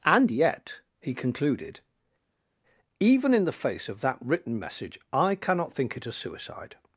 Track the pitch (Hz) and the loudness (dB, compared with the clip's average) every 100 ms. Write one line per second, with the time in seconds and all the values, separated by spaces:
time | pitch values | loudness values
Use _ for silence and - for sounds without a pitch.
0 | 151 202 247 117 165 - - - _ _ | 4 4 4 4 2 0 -14 -20 _ _
1 | - 123 131 120 147 120 - - _ _ | -8 -4 -4 0 0 -2 -6 -16 _ _
2 | _ _ _ _ _ _ _ _ _ _ | _ _ _ _ _ _ _ _ _ _
3 | 208 262 269 240 170 - 127 90 - 104 | 4 6 4 4 2 0 -2 -2 -8 -2
4 | 131 - 123 175 - 113 85 - 90 - | -2 -2 -2 -2 -2 -6 -6 -10 -12 -14
5 | _ 131 185 196 - 180 165 - 123 - | _ 2 2 0 0 0 -2 -4 -4 -4
6 | 120 - 87 78 - - 82 - _ | -10 -10 -10 -12 -14 -14 -16 -18 _